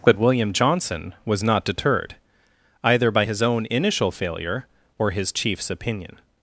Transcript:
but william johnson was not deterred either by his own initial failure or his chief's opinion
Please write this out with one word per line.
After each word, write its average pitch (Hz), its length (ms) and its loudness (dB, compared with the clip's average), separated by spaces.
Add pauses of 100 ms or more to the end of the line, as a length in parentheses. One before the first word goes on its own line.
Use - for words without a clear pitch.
but 110 140 6
william 113 360 2
johnson 92 600 -2 (120)
was 104 180 0
not 110 220 2
deterred 107 500 -2 (680)
either 117 280 4
by 104 140 4
his 104 200 -2
own 117 260 0
initial 127 420 0
failure 87 560 -6 (300)
or 107 140 0
his 95 220 -4
chief's - 360 -4
opinion 95 500 -8 (240)